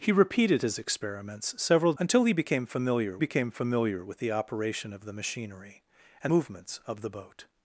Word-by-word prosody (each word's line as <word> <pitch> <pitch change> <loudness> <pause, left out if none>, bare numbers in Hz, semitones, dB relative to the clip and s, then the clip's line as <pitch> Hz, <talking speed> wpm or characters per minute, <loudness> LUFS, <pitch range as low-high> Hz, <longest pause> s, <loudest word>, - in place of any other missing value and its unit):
He 215 - +3
repeated 205 - +5
his 110 -3 -1
experiments 105 -1 -4
several 170 0 +5
until 240 +8 +5
he 230 - +5
became 150 -7 0
familiar 120 -5 -1
became 130 -3 0
familiar 115 -6 -1
with 100 - -13
the 120 - -2
operation 110 0 -3
of 100 +1 -15
the 105 - -11
machinery, 100 -2 -8 0.4
and 140 - -1
movements 105 - -1
of 110 -3 -7
the 110 - -6
boat. 100 -2 -15
115 Hz, 175 wpm, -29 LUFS, 105-145 Hz, 0.4 s, repeated